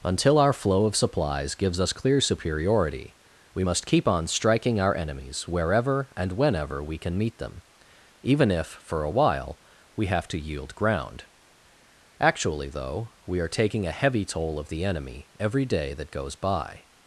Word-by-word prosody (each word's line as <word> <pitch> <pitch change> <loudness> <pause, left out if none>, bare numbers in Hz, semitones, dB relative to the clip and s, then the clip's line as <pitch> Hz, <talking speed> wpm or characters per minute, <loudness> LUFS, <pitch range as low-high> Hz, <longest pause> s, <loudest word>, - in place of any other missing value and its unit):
Until 135 +12 +5
our 140 -1 +7
flow 100 -2 +2
of 105 -1 +1
supplies 70 -8 0
gives 95 -2 -1
us 90 -2 +2
clear 135 +1 +2
superiority 80 - 0 0.4
we 95 - -2
must 90 -2 +1
keep 165 -1 +3
on 80 -2 +2
striking 115 +1 +3
our 95 +1 +3
enemies 70 -2 -6
wherever 115 +11 +1
and 90 +1 -3
whenever 70 -5 0
we 80 +1 -7
can 90 0 -5
meet 115 +2 -2
them, - - -11 0.6
even 135 -3 +4
if, 80 -3 -1
for 75 - -6
a 75 - -2
while, - - +2 0.4
we - - -1
have - - -1
to - - -5
yield 75 -1 -9
ground. - - -1 1.0
Actually, 70 -2 +2
though, 70 - -7 0.2
we 90 0 -2
are 85 - -1
taking 105 -1 0
a - - -2
heavy 125 -8 +1
toll 80 -2 -4
of 75 - -10
the 80 +3 -5
enemy 70 -9 -5
every 110 +6 +1
day 75 - -2
that - - -11
goes 70 +2 -7
by. 95 +2 -3
90 Hz, 170 wpm, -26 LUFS, 75-110 Hz, 1.0 s, our